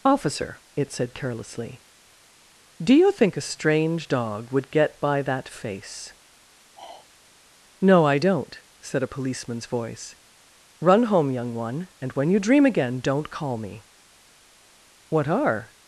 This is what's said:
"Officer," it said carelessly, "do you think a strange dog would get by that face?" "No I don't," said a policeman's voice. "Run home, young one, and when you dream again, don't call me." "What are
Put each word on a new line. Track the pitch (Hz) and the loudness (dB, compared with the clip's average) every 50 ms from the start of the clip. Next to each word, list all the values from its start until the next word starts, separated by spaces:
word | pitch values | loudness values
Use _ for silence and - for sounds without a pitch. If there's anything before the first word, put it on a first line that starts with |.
| _ | _
"Officer," | 277 - - - 151 - - - - - - _ _ _ | 2 2 2 0 -4 -4 -4 -8 -10 -10 -18 _ _ _
it | - 139 - | -6 -6 -6
said | - - 123 120 - | -4 -6 -6 -6 -6
carelessly, | - - 127 120 113 107 - - - 117 107 127 - _ _ _ _ _ _ _ _ _ _ _ _ _ _ _ _ _ _ _ _ 165 | -8 -6 -6 -6 -8 -10 -12 -10 -12 -12 -12 -14 -20 _ _ _ _ _ _ _ _ _ _ _ _ _ _ _ _ _ _ _ _ 4
"do | 170 262 | 6 6
you | 302 370 403 | 8 6 4
think | 392 - 233 180 - | 4 4 2 2 2
a | 147 | -4
strange | - - - - - 156 151 156 156 160 165 165 143 | -8 -10 -12 -2 0 2 2 4 2 0 -2 -4 -2
dog | - 143 127 117 110 104 104 117 120 | -2 -2 -2 0 -2 -6 -8 -8 -2
would | 127 139 135 - | -2 -2 -2 0
get | - 160 151 139 - - | 2 2 2 2 0 -4
by | - 143 143 143 | -2 0 0 0
that | 139 139 131 131 - - | -2 -2 -4 -4 -6 -12
face?" | - - - 113 95 95 - - - - - - - _ _ _ _ _ _ _ _ _ _ _ _ - - - - - - _ _ _ _ _ _ _ _ _ _ _ _ _ _ _ | -16 -10 -10 -8 -8 -10 -12 -14 -16 -16 -16 -18 -20 _ _ _ _ _ _ _ _ _ _ _ _ -20 -20 -20 -20 -20 -20 _ _ _ _ _ _ _ _ _ _ _ _ _ _ _
"No | 190 190 190 175 156 | 4 6 6 6 6
I | 143 143 | 4 2
don't," | 143 143 190 190 143 - - - - - _ _ _ | 2 2 2 0 0 -4 -6 -14 -20 -20 _ _ _
said | - - - 139 - | -14 -6 -4 -4 -4
a | |
policeman's | - - 139 131 131 127 - - - 117 117 - | -4 -6 -6 -6 -6 -6 -6 -8 -8 -8 -10 -8
voice. | - 131 120 117 113 117 - - - - _ _ _ _ _ _ _ _ _ _ _ _ _ | -6 -6 -6 -4 -6 -10 -14 -16 -18 -20 _ _ _ _ _ _ _ _ _ _ _ _ _
"Run | 156 175 190 220 247 | 4 4 6 6 4
home, | 214 208 175 147 139 | 4 2 2 2 2
young | 131 123 120 120 117 | -2 -4 -4 -6 -6
one, | 117 117 113 123 156 185 - _ _ | -6 -6 -6 -6 -8 -10 -12 _ _
and | 135 131 - | -10 -6 -4
when | 139 139 160 | -2 0 2
you | 190 220 | 2 2
dream | 190 220 269 294 277 | 4 4 4 6 6
again, | 269 190 170 139 123 127 127 | 4 4 0 -2 -2 -4 -4
don't | 120 156 135 143 156 - | -2 -2 -2 -2 -4 -6
call | - - 156 139 123 110 | -10 -8 -6 -6 -4 -6
me." | 110 95 98 110 - _ _ _ _ _ _ _ _ _ _ _ _ _ _ _ _ _ _ _ _ _ _ _ _ _ | -6 -10 -12 -16 -18 _ _ _ _ _ _ _ _ _ _ _ _ _ _ _ _ _ _ _ _ _ _ _ _ _
"What | 160 156 139 | -2 -2 0
are | 143 175 247 302 165 113 104 - - _ _ _ | 0 0 0 0 0 -2 -2 -6 -14 _ _ _